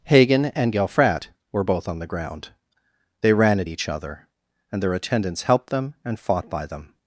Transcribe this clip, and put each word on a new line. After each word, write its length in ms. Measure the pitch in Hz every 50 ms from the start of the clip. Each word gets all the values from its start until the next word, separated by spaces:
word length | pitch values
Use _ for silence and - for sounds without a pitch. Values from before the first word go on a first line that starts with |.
| _
Hagen 400 | - 147 135 131 123 135 131 143
and 280 | 143 - 143 127 117 101
Gelfrat 540 | 104 98 92 - - 139 110 85 76 - - _ _ _ _
were 120 | - 104
both 260 | 95 95 92 85 -
on 120 | 101 85 82
the 80 | 82
ground. 420 | 80 - 82 82 80 78 78 - - _ _ _ _ _ _ _ _ _ _ _ _ _ _
They 120 | - 110 107
ran 260 | 104 110 107 104 98
at 100 | 90
each 200 | 82 82 - -
other, 400 | - 76 76 78 73 73 - _ _ _ _ _ _ _ _ _ _
and 100 | - 101
their 120 | 95 92 90
attendants 500 | 95 - - 127 113 98 92 85 - -
helped 260 | - 127 123 _ _
them 260 | 139 135 135 139 - _ _
and 160 | 120 113 -
fought 300 | - - 95 90 - -
by 160 | - 82 78
them. 280 | 82 78 73 71 - _ _ _